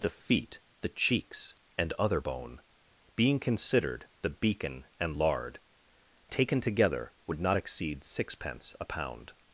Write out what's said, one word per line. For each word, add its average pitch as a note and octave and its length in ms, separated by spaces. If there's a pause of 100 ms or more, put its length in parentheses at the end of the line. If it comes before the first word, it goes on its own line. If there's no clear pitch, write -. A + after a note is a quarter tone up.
The - 80
feet, - 480 (240)
the G#2+ 80
cheeks, - 640 (240)
and E2+ 220
other G2 200
bone, B1+ 440 (560)
being C3 240
considered, G#2 640 (180)
the E2 60
beacon D2 560 (160)
and D#2+ 160
lard, D2 440 (720)
taken C3 320
together, G2 520 (140)
would D#2 140
not F#2 160
exceed D2+ 480
sixpence - 800
a - 40
pound. B1 460 (220)